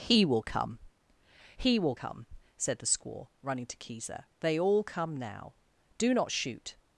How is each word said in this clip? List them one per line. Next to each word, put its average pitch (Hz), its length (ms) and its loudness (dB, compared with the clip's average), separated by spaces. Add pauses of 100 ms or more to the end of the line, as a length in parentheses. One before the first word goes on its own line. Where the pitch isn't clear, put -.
"He 220 180 8
will 123 160 2
come, 117 380 -4 (760)
he 247 220 4
will 151 180 2
come!" - 340 -8 (300)
said - 240 -4
the 117 60 -8
squaw, - 420 -4 (140)
running 131 240 -4
to - 100 -12
Keyser. - 480 -12 (160)
"They 160 180 0
all 202 240 4
come 165 340 -4
now. 101 380 -8 (440)
Do 240 140 4
not 226 200 2
shoot." - 440 -6 (220)